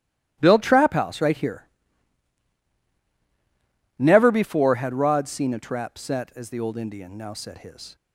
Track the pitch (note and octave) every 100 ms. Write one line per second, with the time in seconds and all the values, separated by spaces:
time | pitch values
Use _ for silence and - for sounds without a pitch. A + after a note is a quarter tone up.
0 | _ _ _ _ D#3 A3 - B3+ D4+ D#3+
1 | F#2 - D#3 D#3 C3+ F#2 _ _ _ _
2 | _ _ _ _ _ _ _ _ _ _
3 | _ _ _ _ _ _ _ _ _ -
4 | C#3 G3+ A#3+ A3 G3+ D#3+ C3+ A#2+ C3 B2+
5 | C#3+ D3 C#3 - C3+ A#2 - B2 A2+ -
6 | - C3 A#2+ - A#2 A#2+ A2+ A2+ A2 G2+
7 | F2+ G#2 A2 G#2 - F2 F#2+ D2+ - -
8 | _